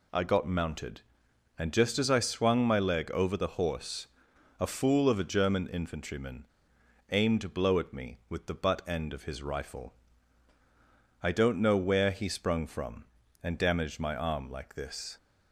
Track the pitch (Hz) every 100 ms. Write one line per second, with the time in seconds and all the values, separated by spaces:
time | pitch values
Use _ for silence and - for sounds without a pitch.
0 | _ 87 90 101 85 90 82 78 62 -
1 | _ _ _ _ _ - 82 110 117 143
2 | 131 127 - - 113 120 120 107 95 85
3 | 76 - 92 95 87 - 85 65 - -
4 | - _ _ _ _ _ 92 - 135 139
5 | 139 104 87 104 98 98 90 87 82 78
6 | - 73 67 62 - _ _ _ _ _
7 | _ 101 110 110 95 90 95 92 80 67
8 | 62 - _ 82 - 82 95 90 - 85
9 | 76 71 - 69 71 71 - 67 62 _
10 | _ _ _ _ _ _ _ _ _ _
11 | _ _ 87 90 117 92 107 101 92 95
12 | 98 95 98 - 92 82 78 - 64 57
13 | - _ _ _ 90 82 90 87 78 -
14 | 76 65 82 76 65 65 - - 67 -
15 | - - _ _ _